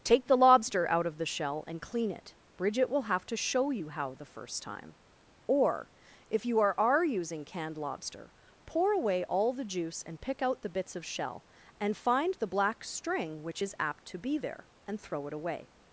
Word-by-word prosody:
Take 240 +2 +6
the 265 0 +7
lobster 250 -9 +8
out 170 +1 +3
of 165 -2 -4
the 165 - -1
shell 150 0 -2
and 165 0 -8
clean 230 +7 -2
it; 185 - -11 0.2
Bridget 215 +8 +2
will 285 +1 +1
have 185 -5 0
to 230 - -4
show 255 +4 +2
you 195 - -3
how 140 -3 -5
the 150 - -14
first - - -8
time. 80 0 -12 0.5
Or, - - +2 0.4
if 220 - -1
you 240 -2 +2
are 200 -2 +5
are 280 +10 +5
using 170 - -3
canned 160 -2 -7
lobster, 145 -2 -7 0.3
pour 365 +6 +2
away 200 - +1
all 210 +7 +2
the 270 +1 -6
juice 175 -5 -4
and 165 -1 -12
pick 270 +1 -5
out 255 0 0
the 210 - -6
bits 190 0 -4
of 175 -2 -8
shell, - - -5 0.3
and 210 0 0
find 270 - +2
the 225 - -1
black 200 +3 +1
string 160 - -4
which 165 +3 -7
is 200 0 -3
apt 150 -1 -3
to 185 - -10
be 275 - -1
there, - - -8 0.2
and 205 +1 -6
throw 150 -6 -6
it 145 - -8
away. 155 +1 -6
195 Hz, 205 wpm, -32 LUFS, 165-250 Hz, 0.5 s, lobster